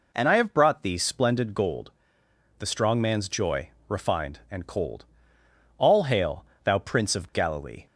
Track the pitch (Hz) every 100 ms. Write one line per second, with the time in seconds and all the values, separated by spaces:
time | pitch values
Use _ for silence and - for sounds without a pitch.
0 | _ - 135 214 233 - 151 - 98 90
1 | - - 120 123 113 101 95 65 - _
2 | _ _ _ _ _ _ 104 - 110 117
3 | 110 107 95 - 90 71 - _ _ 101
4 | - 87 73 71 _ 95 87 101 76 55
5 | - _ _ _ _ _ _ _ 139 208
6 | 151 110 85 71 - _ - 98 - 127
7 | 104 98 82 - 85 76 69 55 -